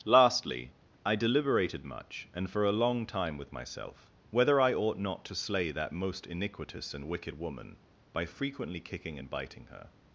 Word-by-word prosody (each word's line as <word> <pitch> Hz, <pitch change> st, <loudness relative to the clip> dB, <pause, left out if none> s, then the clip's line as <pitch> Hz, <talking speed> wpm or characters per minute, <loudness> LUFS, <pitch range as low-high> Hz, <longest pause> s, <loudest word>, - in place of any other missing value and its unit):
Lastly, 85 Hz, -, +7 dB, 0.3 s
I 105 Hz, +2 st, +4 dB
deliberated 120 Hz, -2 st, +3 dB
much, -, -, -10 dB
and 90 Hz, +1 st, -3 dB
for 105 Hz, +2 st, +2 dB
a 100 Hz, -, +5 dB
long 120 Hz, +2 st, +2 dB
time 90 Hz, -8 st, -2 dB
with 70 Hz, -1 st, -11 dB
myself, -, -, -10 dB, 0.2 s
whether 125 Hz, +5 st, +6 dB
I 130 Hz, -1 st, +7 dB
ought 110 Hz, -2 st, +1 dB
not 95 Hz, -2 st, -3 dB
to -, -, -8 dB
slay 95 Hz, -5 st, 0 dB
that 75 Hz, +1 st, -3 dB
most 95 Hz, +1 st, -4 dB
iniquitous 95 Hz, -2 st, -6 dB
and 70 Hz, +1 st, -9 dB
wicked 85 Hz, -1 st, -5 dB
woman, 75 Hz, -4 st, -9 dB, 0.3 s
by 85 Hz, +1 st, 0 dB
frequently 90 Hz, -2 st, -5 dB
kicking 80 Hz, -3 st, -8 dB
and 65 Hz, -1 st, -11 dB
biting -, -, -7 dB
her. -, -, -17 dB
95 Hz, 170 wpm, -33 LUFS, 80-115 Hz, 0.3 s, Lastly